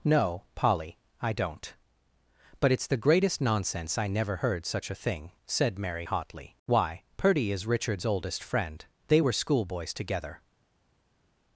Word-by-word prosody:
"No, 140 - +3
Polly, 85 -7 +1 0.2
I - - 0
don't. - - -5 0.8
But 135 - +5
it's 130 - +2
the 135 - +1
greatest 170 - +4
nonsense 105 - 0
I 105 - 0
never 100 0 -1
heard 90 -9 -1
such - - -3
a - - -6
thing!" 80 +4 -4
said 120 -10 +1
Mary 85 -4 -4
hotly. - - -6
"Why, 80 +3 +2
Purdy 150 - +3
is 100 +1 -3
Richard's 115 -5 0
oldest 100 -6 -1
friend. 80 -1 -3 0.2
They 155 +1 +8
were 140 -6 +4
schoolboys 95 - 0
together." - - -5
105 Hz, 145 wpm, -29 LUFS, 90-135 Hz, 0.8 s, They